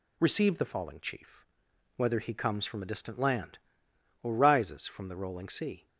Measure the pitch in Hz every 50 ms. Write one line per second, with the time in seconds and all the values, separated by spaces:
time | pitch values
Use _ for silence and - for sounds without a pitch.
0 | _ _ _ _ 165 160 - - 208 202 165 - 165 - - 104 87 76 - 87
1 | - - - - - - - - _ _ _ _ _ _ _ _ _ _ _ -
2 | 123 120 117 110 - - 110 - - 120 104 104 - - - 107 95 95 107 -
3 | - - 110 - 135 139 127 110 82 - - - _ _ _ _ _ _ _ _
4 | _ _ _ _ - 120 113 113 135 147 147 131 107 87 76 - - - - -
5 | 98 92 90 92 98 92 90 90 92 - - - 160 143 92 - _ _ _